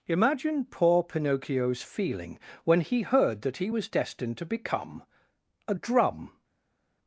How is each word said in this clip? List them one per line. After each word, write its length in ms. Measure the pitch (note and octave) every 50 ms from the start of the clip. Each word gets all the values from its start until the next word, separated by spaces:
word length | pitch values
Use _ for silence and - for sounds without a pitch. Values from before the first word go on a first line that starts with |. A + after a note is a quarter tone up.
| _
Imagine 580 | - E3 F3 G#3 C4 D4+ B3+ - D#4 D#4 C#4+ B3+
poor 380 | _ - - F#3 E3+ F3 F3 E3+
Pinocchio's 800 | - - D#3+ D3+ C#3+ C#3 C3+ - - C3+ B2+ B2 B2+ B2 - -
feeling 560 | - - - G3+ D3+ A2+ F2+ E2+ E2+ - - - - - - _
when 180 | E3 E3 F3
he 220 | D#3+ - B3 A#3+ F#3+
heard 400 | - B3 C4+ G3 B2+ A2+ G#2+ -
that 140 | C3+ -
he 120 | - F3+
was 200 | G#3+ A#3 A3+ F#3
destined 520 | - - D#3+ B2 - - - C3 A#2 A#2+
to 80 | - F3
become 580 | E3 A3+ A3 - - - - D#2 D2+ - D#2+ - _ _ _ _ _ _ _ _ _ _ _ _
a 80 | -
drum! 680 | G3+ F3+ - - B3 B3+ G3 A#2 D#2+ D#2 E2 - _ _ _ _ _ _ _ _ _ _ _ _ _ _ _